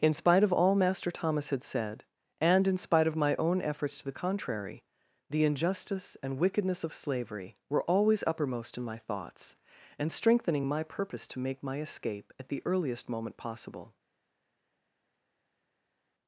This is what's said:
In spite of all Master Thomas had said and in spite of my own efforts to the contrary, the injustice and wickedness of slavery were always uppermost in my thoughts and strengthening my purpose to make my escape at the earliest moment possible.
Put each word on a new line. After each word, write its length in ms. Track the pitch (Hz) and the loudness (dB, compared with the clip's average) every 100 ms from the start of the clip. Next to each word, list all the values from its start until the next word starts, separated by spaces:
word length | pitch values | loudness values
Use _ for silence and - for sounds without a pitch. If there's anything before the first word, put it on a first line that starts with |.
In 140 | 156 | 4
spite 280 | 156 180 180 | 4 4 6
of 80 | 196 | 6
all 220 | 180 185 | 4 4
Master 380 | 202 185 190 - | 4 2 0 -4
Thomas 400 | - 165 151 143 | -2 0 0 0
had 100 | 131 | -4
said 440 | - 123 110 110 _ _ _ _ | -2 -4 -4 -8 _ _ _ _
and 280 | 165 185 190 | 4 4 4
in 120 | 185 | 0
spite 260 | - 165 | 4 4
of 100 | 160 | 4
my 200 | 156 147 | 2 0
own 260 | - 165 185 | 2 2 0
efforts 380 | 151 143 143 - | -2 -2 -4 -4
to 60 | |
the 60 | 135 | -10
contrary, 720 | 131 180 196 - 110 98 101 _ _ _ _ _ | -4 -2 -2 -4 -4 -6 -10 _ _ _ _ _
the 140 | 151 | 2
injustice 760 | 151 139 165 190 - 190 - - | 2 2 0 -2 -4 -6 -6 -8
and 160 | 135 135 | -6 0
wickedness 440 | 185 208 185 180 | 2 2 0 -2
of 120 | 160 | -4
slavery 600 | - - 127 117 107 92 _ _ | -4 -2 -2 -2 -8 -10 _ _
were 140 | 143 | 0
always 420 | - 185 214 214 - | 4 4 4 4 2
uppermost 520 | 160 139 120 117 - | 0 -2 -2 -6 -6
in 60 | |
my 120 | 120 110 | -6 -6
thoughts 600 | - 101 87 - - - _ - - - | -6 -6 -6 -14 -20 -20 _ -20 -20 -4
and 120 | 151 | -4
strengthening 560 | - 226 233 - 147 | 2 4 4 2 0
my 200 | 139 151 | 0 -2
purpose 420 | 156 - 196 117 - | -4 -6 -6 -6 -8
to 140 | 131 | -6
make 200 | 131 135 | -4 -4
my 200 | 135 139 | -6 -6
escape 520 | 151 - 117 104 - - | -6 -6 -6 -6 -12 -16
at 80 | - | -8
the 160 | 139 | -4
earliest 440 | - 185 156 117 - | -2 0 0 -4 -4
moment 260 | 117 113 | -4 -6
possible. 580 | - 117 113 - 92 110 _ _ _ _ _ _ _ _ _ _ _ _ _ _ _ _ _ _ _ _ _ _ _ | -6 -8 -8 -10 -12 -14 _ _ _ _ _ _ _ _ _ _ _ _ _ _ _ _ _ _ _ _ _ _ _